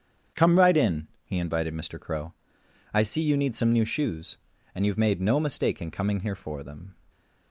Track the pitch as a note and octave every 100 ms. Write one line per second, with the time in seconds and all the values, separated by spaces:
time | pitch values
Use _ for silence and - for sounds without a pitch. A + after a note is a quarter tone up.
0 | _ _ _ - E3+ F3 F3+ D#3+ A#2 D#2
1 | D2+ _ _ F2+ E2+ E2 D#2+ D#2+ - D#2
2 | - D#2 D#2+ _ _ _ _ _ _ G#2+
3 | A2 D#3+ D3+ C#3+ C#3 - A#2 A#2 A2 -
4 | C#3+ D#2+ E2+ - _ _ _ - G2+ G2
5 | A2 F#2 F#2+ C#3+ D3+ - B2 - E2 -
6 | G2+ G2+ G#2 F#2+ - D2 D2 D2+ F#2 -
7 | _ _ _ _ _